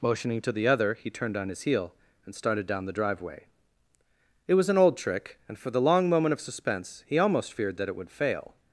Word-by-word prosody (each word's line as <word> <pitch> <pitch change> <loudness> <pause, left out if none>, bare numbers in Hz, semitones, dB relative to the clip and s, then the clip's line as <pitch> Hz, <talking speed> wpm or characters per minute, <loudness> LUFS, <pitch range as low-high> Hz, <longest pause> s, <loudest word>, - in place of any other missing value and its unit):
Motioning 115 0 -1
to 125 - -1
the 110 0 -1
other 125 -5 +4
he - - -9
turned 110 -4 -5
on 100 -1 -4
his 90 - -9
heel - - -1 0.3
and 100 - -15
started 110 -1 -2
down 95 -1 -4
the 95 - -7
driveway. 100 -4 -4 1.0
It 185 - +5
was 190 +1 +4
an 200 - +4
old 180 -3 +7
trick, - - -5
and 110 - -12
for 130 - -7
the 125 0 0
long 175 +7 +5
moment 160 -2 +4
of - - -7
suspense 95 -7 -6
he 150 - +1
almost 190 0 +2
feared 95 -3 -4
that - - -4
it - - -6
would - - -12
fail. - - -3
115 Hz, 225 wpm, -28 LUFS, 100-155 Hz, 1.0 s, old